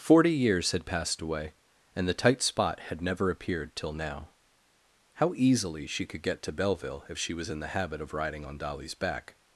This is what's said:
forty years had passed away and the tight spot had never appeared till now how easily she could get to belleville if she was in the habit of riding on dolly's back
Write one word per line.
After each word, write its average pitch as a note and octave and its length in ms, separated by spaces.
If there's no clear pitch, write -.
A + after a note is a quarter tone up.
forty E3 300
years A#2 400
had F2 160
passed E2+ 340
away D#2+ 320
and F2+ 140
the F2+ 100
tight B2+ 220
spot E2+ 380
had - 240
never F#2 260
appeared E2 460
till D#2 180
now D#2 360
how E3 220
easily G2 500
she - 220
could E2 160
get F2 180
to - 100
belleville D#2 560
if D#2 120
she - 160
was E2 160
in D#2 80
the D2+ 180
habit D#2 240
of D2+ 100
riding D2+ 320
on D2 140
dolly's D2 380
back D#2+ 400